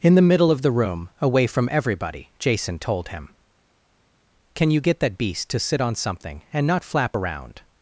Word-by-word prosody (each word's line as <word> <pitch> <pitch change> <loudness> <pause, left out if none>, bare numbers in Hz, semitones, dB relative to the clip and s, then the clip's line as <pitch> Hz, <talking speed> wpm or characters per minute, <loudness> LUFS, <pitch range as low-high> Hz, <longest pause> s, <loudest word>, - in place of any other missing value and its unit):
"In 170 +1 +7
the 185 -1 +8
middle 175 -2 +6
of 150 -5 +2
the 145 - +3
room, 90 -8 -2
away 130 -3 +3
from 120 +2 0
everybody," 135 -9 -3
Jason 85 -3 -1
told 90 -7 -4
him. - - -13 1.2
"Can 160 -2 +2
you 155 - +3
get 170 +3 0
that 125 -10 0
beast 100 -5 -4
to 125 - -2
sit 150 +2 0
on 120 -2 0
something 85 -7 -6
and 145 -1 0
not 180 +2 +1
flap 150 -6 -1
around?" 85 - -6
125 Hz, 190 wpm, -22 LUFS, 95-155 Hz, 1.2 s, the